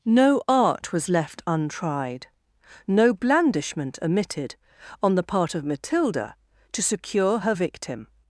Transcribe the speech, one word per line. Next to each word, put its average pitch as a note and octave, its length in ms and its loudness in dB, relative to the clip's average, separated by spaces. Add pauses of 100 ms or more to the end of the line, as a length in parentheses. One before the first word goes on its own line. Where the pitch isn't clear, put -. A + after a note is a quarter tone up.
No C4 420 4
art A#3+ 440 2
was E3+ 180 -2
left E3 360 -2
untried, C#3+ 800 -4 (640)
no A3 260 4
blandishment G#3+ 880 0
omitted, E3 540 -2 (480)
on G3 100 4
the F#3 80 4
part F3+ 320 0
of D#3+ 100 -4
Matilda, D3 720 -2 (360)
to - 100 -6
secure G3 580 0
her G#3+ 160 -2
victim. D#3 580 -6 (220)